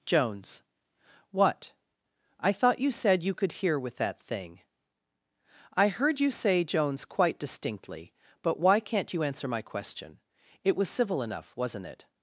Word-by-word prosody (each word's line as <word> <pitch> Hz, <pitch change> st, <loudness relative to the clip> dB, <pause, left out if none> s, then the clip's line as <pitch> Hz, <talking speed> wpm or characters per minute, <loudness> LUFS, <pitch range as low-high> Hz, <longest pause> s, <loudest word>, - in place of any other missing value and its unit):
"Jones." 115 Hz, -, 0 dB, 0.7 s
"What?" -, -, +2 dB, 0.7 s
"I 195 Hz, -, +3 dB
thought 245 Hz, +6 st, +4 dB
you 280 Hz, +2 st, +2 dB
said 190 Hz, -7 st, +3 dB
you 195 Hz, +1 st, 0 dB
could 190 Hz, -2 st, -1 dB
hear 170 Hz, -7 st, 0 dB
with 125 Hz, -2 st, -7 dB
that -, -, -2 dB
thing!" 90 Hz, -6 st, -8 dB, 1.1 s
"I 200 Hz, -, +6 dB
heard 280 Hz, +8 st, +1 dB
you 280 Hz, 0 st, +3 dB
say 190 Hz, -7 st, +2 dB
Jones 150 Hz, -4 st, -1 dB
quite -, -, +1 dB
distinctly, -, -, -8 dB, 0.3 s
but -, -, 0 dB
why 190 Hz, +5 st, +6 dB
can't 210 Hz, -3 st, -3 dB
you 165 Hz, -3 st, 0 dB
answer 140 Hz, -2 st, -3 dB
my 115 Hz, -3 st, -2 dB
question? 100 Hz, -7 st, -9 dB, 0.4 s
It 195 Hz, -, +3 dB
was 200 Hz, -3 st, 0 dB
civil 200 Hz, -, -1 dB
enough, 110 Hz, 0 st, -8 dB
wasn't 115 Hz, -7 st, -5 dB
it?" -, -, -15 dB
175 Hz, 155 wpm, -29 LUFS, 125-205 Hz, 1.1 s, I